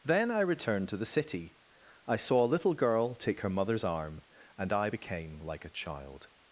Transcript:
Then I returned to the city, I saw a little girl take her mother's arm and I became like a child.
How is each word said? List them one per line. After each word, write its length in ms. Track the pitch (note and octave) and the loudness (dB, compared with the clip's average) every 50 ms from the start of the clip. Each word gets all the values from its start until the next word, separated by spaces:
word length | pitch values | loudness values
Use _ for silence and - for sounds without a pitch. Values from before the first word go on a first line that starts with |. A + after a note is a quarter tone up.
| _ | _
Then 280 | C#3 D#3+ G3 A#3 A#3+ | 2 2 2 2 2
I 80 | A#3 G#3+ | 2 2
returned 500 | G3 F3+ E3 - - A#2+ G#2+ G2 F#2+ - | 2 2 0 0 0 0 0 0 0 -2
to 80 | G#2+ | -2
the 80 | F#2+ A2+ | -2 0
city, 520 | - - D#3 D3 - - F2 E2 E2 - - - - - - - - - - - | 2 2 2 0 0 -4 -6 -8 -10 -16 -20 -20 -20 -20 -20 -20 -20 -20 -16 -2
I 80 | - A#2 | -2 0
saw 280 | A2 - - C3+ B2 A#2+ | 2 2 4 4 4 6
a 40 | |
little 260 | A#2+ D3+ E3+ - G3 D#3+ | 4 2 2 2 0 2
girl 400 | - C3+ A#2+ A2+ A2+ A#2 B2 B2 | 4 2 4 4 4 2 0 -2
take 280 | - - A#2 G2 - | -2 -2 -2 0 0
her 80 | - G2 | -2 -2
mother's 340 | F#2 G2 G2 G#2 A2+ A2 - | 0 0 2 2 0 0 0
arm 400 | F#2 E2+ D#2+ D#2 D#2 D#2 D2+ - - - - - - - | 0 -2 -2 -4 -6 -8 -12 -16 -20 -20 -20 -20 -20 -8
and 160 | - F#2+ F#2 G#2 | -6 -2 0 0
I 160 | G2+ G#2 | 0 0
became 540 | G#2+ A2 A2+ - - F#2+ E2+ E2 D#2+ D#2 D2+ | 0 -2 -6 -6 -8 -8 -8 -6 -10 -12 -10
like 260 | D#2+ D#2 D#2 D2+ - | -8 -8 -8 -8 -10
a 40 | E2 | -10
child. 580 | - - - F2 D2+ C#2+ C#2 C#2 C2+ C2+ - - - - - _ | -10 -8 -8 -6 -8 -10 -10 -14 -14 -16 -18 -20 -20 -20 -20 _